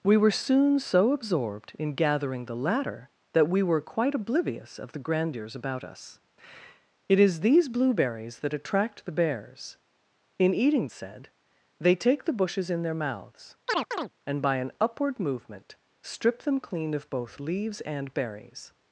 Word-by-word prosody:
We 205 +2 +7
were 215 0 +6
soon 280 +5 +4
so 215 -3 +4
absorbed 160 - -2
in 150 -1 -3
gathering 140 -4 0
the 120 -1 -7
latter 140 - -2 0.2
that 155 -1 +5
we 190 +2 +3
were 170 -5 +2
quite 235 - -1
oblivious 270 - -2
of - - -12
the 150 -5 -9
grandeurs 155 -9 -3
about 130 0 -5
us. - - -15 0.9
It 195 0 +5
is 190 -5 +6
these 285 - +6
blueberries 125 - 0
that 145 0 -3
attract 195 +9 -2
the - - -7
bears. 150 -9 -3 0.6
In 185 0 +5
eating 290 +4 +3
said, - - -14 0.5
they 180 0 +5
take 250 +9 +2
the 325 - +1
bushes 190 -3 -1
in 170 -1 -1
their 165 -1 -2
mouths, 150 -6 -7 0.7
and 140 0 -2
by 135 -1 +2
an 130 +1 -4
upward 255 +5 0
movement 140 - -6 0.3
strip 235 +1 -1
them 275 -2 +1
clean 160 -9 -5
of 145 -1 -5
both 125 -2 -6
leaves 200 +8 -4
and 140 -3 -6
berries. 105 -4 -7
170 Hz, 160 wpm, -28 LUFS, 140-225 Hz, 0.9 s, We